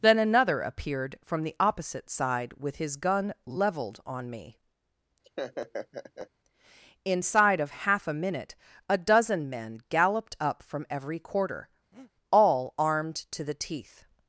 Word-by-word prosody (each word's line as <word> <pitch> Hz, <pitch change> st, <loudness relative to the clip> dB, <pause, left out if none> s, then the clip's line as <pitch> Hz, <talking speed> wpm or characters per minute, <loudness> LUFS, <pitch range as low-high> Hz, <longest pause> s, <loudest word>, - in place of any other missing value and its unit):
Then 220 Hz, 0 st, +9 dB
another 225 Hz, +4 st, +5 dB
appeared 135 Hz, -3 st, -6 dB
from 165 Hz, -2 st, -3 dB
the 160 Hz, 0 st, -6 dB
opposite 190 Hz, -5 st, 0 dB
side 125 Hz, -3 st, -2 dB
with 140 Hz, +1 st, -7 dB
his 150 Hz, -3 st, -4 dB
gun 195 Hz, +5 st, 0 dB
leveled 165 Hz, -, -2 dB
on 125 Hz, -1 st, -8 dB
me. 115 Hz, -4 st, -14 dB, 2.5 s
Inside 190 Hz, +1 st, +5 dB
of 145 Hz, -, -2 dB
half 200 Hz, +4 st, +1 dB
a 155 Hz, -, -2 dB
minute 180 Hz, +4 st, -5 dB, 0.3 s
a 195 Hz, 0 st, +3 dB
dozen 215 Hz, -5 st, +4 dB
men 115 Hz, -3 st, -9 dB
galloped 190 Hz, +7 st, +2 dB
up 145 Hz, -2 st, -2 dB
from 145 Hz, 0 st, -8 dB
every 145 Hz, +4 st, -5 dB
quarter, 195 Hz, +3 st, -4 dB, 0.6 s
all 195 Hz, -11 st, +6 dB
armed 155 Hz, +1 st, +1 dB, 0.2 s
to 160 Hz, -, -6 dB
the 150 Hz, 0 st, -5 dB
teeth. -, -, -9 dB
160 Hz, 130 wpm, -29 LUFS, 140-200 Hz, 2.5 s, Then